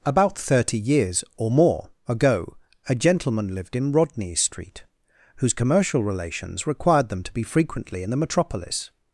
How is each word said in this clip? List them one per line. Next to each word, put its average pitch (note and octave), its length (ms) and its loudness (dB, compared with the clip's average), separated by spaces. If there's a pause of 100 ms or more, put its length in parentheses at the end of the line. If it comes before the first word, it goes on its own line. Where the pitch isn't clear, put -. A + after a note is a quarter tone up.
About F#3+ 320 2
thirty A#2+ 440 0
years, G#2+ 440 0 (140)
or A2+ 140 -2
more, C#3+ 400 4 (160)
ago, A#2 500 0 (320)
a C3 60 2
gentleman A2+ 580 0
lived F#2 220 -8
in C3+ 160 -2
Rodney C#3 420 0
street, - 500 -4 (520)
whose B2 180 0
commercial C#3+ 500 2
relations F2 640 -6
required D3 440 2
them F#2 120 -6
to - 100 -10
be A#2 120 -4
frequently - 580 -2
in F#2 100 -4
the A#2+ 60 -2
metropolis. - 760 -4 (220)